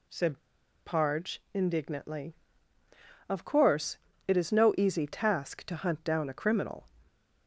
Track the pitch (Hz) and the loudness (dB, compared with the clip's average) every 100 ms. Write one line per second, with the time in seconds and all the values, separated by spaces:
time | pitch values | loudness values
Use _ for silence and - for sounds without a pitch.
0 | _ - 170 143 _ _ _ _ - 165 | _ -2 -2 -2 _ _ _ _ -4 0
1 | 151 151 180 - _ 202 185 165 143 147 | 0 0 -6 -14 _ -2 0 0 -4 -8
2 | - 156 147 - _ _ _ _ _ - | -8 -8 -10 -14 _ _ _ _ _ -20
3 | - - - 196 - 285 247 151 - - | -20 -20 -6 -6 0 4 6 4 -2 -12
4 | _ _ - 185 170 214 226 - 202 165 | _ _ 0 0 2 4 4 4 0 0
5 | 147 - 214 165 139 - - 160 185 160 | -4 -2 0 0 -4 -14 -10 -4 -2 -2
6 | - 160 143 - 214 220 104 - - - | -2 -2 -2 -2 0 0 -2 -8 -14 -20
7 | _ _ _ _ | _ _ _ _